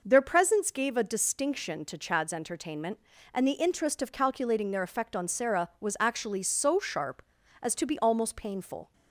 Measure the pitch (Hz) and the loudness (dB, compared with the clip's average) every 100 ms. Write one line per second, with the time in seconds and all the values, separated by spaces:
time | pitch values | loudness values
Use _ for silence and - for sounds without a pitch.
0 | 202 269 269 339 370 427 - - 277 247 | 8 6 8 4 6 4 2 -2 0 0
1 | 214 220 - - 277 269 - 156 156 165 | 0 0 -2 0 -2 -2 -6 -6 -6 -10
2 | - 170 160 170 160 170 170 151 165 220 | 0 0 0 -4 -6 -10 -8 -6 -6 -8
3 | _ - - 254 262 285 339 349 302 - | _ -20 -6 0 2 2 0 0 -2 -2
4 | 262 - 269 - 240 220 202 196 180 - | -6 0 0 0 -2 0 0 -4 -4 -4
5 | 226 196 180 - 240 190 175 _ 208 202 | -4 -4 -4 -2 0 0 -2 _ -6 0
6 | 226 - 220 196 190 - 285 359 - - | -2 0 -6 -4 -2 0 2 2 0 -4
7 | 139 - _ _ _ - 233 - 262 302 | -4 -8 _ _ _ -8 -4 -2 -2 2
8 | 226 226 226 - 214 196 - - - _ | 2 4 0 -4 -6 -6 -8 -12 -14 _
9 | _ | _